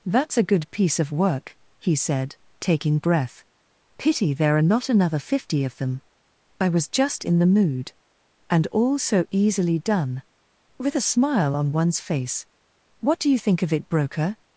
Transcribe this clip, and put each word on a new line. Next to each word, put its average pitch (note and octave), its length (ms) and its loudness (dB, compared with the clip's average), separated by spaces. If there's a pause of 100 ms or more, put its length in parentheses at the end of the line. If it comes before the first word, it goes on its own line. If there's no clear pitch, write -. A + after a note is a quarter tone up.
"That's A#3 300 -2
a - 80 4
good F3 280 0
piece F#3+ 280 0
of D3 120 -2
work," D3+ 440 -2 (240)
he E3 160 0
said, C3+ 420 -4 (220)
taking D3+ 380 0
breath. D3+ 460 -2 (560)
"Pity A3+ 340 0
there D3+ 240 2
are D#3 100 4
not A3+ 220 0
another F3+ 300 2
fifty E3 440 -2
of C3 140 -6
them. C3 240 -4 (580)
I F#3 100 2
was E3 180 0
just - 360 -2
in F3 140 2
the F3 80 4
mood.... F3+ 480 2 (560)
And D#3+ 180 2
all B3+ 300 0
so F#3+ 340 0
easily G3 460 0
done... D#3 460 -2 (560)
with C#4 160 -4
a C4+ 120 -2
smile A#3+ 480 0
on D3 160 0
one's D#3+ 280 0
face.... - 480 -6 (520)
What C#4+ 200 -2
do D4 120 -2
you C4 80 2
think F#3+ 280 0
of D#3+ 100 0
it, - 160 -4
Broker?" D#3 480 -2 (180)